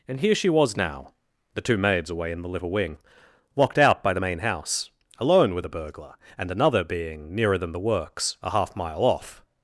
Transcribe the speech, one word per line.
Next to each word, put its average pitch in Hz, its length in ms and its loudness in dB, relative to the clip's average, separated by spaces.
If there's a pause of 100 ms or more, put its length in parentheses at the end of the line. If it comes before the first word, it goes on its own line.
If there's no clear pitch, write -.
And 131 120 -8
here 208 160 4
she 196 140 0
was 151 260 4
now, 73 380 -4 (420)
the - 60 -4
two 117 160 2
maids 92 340 2
away 82 200 -4
in 85 120 -6
the 90 60 -8
little 90 220 -4
wing, 87 280 -2 (580)
locked 139 220 2
out 131 240 6
by 98 100 2
the 92 80 0
main 92 220 -2
house, - 500 -6 (280)
alone 139 360 4
with 87 100 -4
a 78 60 -10
burglar, 78 440 -12 (220)
and 90 140 -6
another 110 340 2
being 80 500 -8
nearer 104 220 2
than 85 160 -4
the 87 60 -6
works, 95 640 -4
a - 80 -6
half 95 260 -2
mile 85 280 -4
off. - 420 -2 (180)